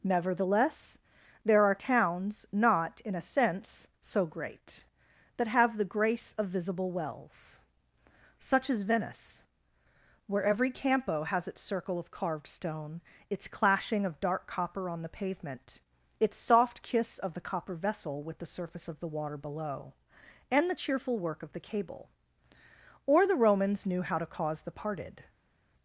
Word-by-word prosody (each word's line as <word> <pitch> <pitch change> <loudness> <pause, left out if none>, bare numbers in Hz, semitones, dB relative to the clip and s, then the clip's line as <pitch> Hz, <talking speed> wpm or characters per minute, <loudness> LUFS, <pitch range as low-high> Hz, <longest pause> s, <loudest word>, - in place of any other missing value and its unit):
Nevertheless, 190 - +1 0.5
there 210 -1 +8
are 200 -1 +6
towns, 205 -3 +1
not, 205 -6 +3
in 210 -4 -5
a 175 - -4
sense, 205 - 0
so - - 0
great, - - -9 0.5
that 240 - +1
have 235 -1 +5
the 210 - +1
grace 220 +4 0
of 215 -1 0
visible 185 0 -3
wells; 180 0 -8 0.8
such 265 -1 +2
as 250 -7 +1
Venice, 225 +3 -2 0.8
where 200 -2 0
every 220 +6 +3
campo 260 - +1
has 180 +2 -1
its - - -8
circle 185 -2 -3
of 170 - -10
carved 155 -3 -4
stone, 155 -1 -7 0.3
its 200 - -3
clashing 200 0 +3
of 165 -6 -5
dark 185 -1 -1
copper 180 +1 -4
on 170 -1 -6
the 165 - -7
pavement, 175 - -8 0.4
its 215 -2 +2
soft 240 0 +5
kiss 230 -1 -1
of 190 -4 -5
the 180 - -7
copper 185 0 -5
vessel 160 -6 -4
with 160 +1 -10
the 170 - -8
surface 170 0 -8
of 165 -3 -9
the 170 - -6
water 150 -2 -5
below, 150 -1 -7 0.6
and 290 +7 +5
the 365 - 0
cheerful 260 -6 -1
work 165 -3 -5
of 155 - -12
the 175 - -7
cable. 205 +2 -7 1.0
Or 325 +8 +7
the 390 - +4
Romans 205 - +4
knew 180 -1 0
how 180 -2 -1
to 165 - -3
cause 155 -1 -4
the 170 - -9
parted 210 +4 -7
195 Hz, 155 wpm, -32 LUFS, 170-220 Hz, 1.0 s, there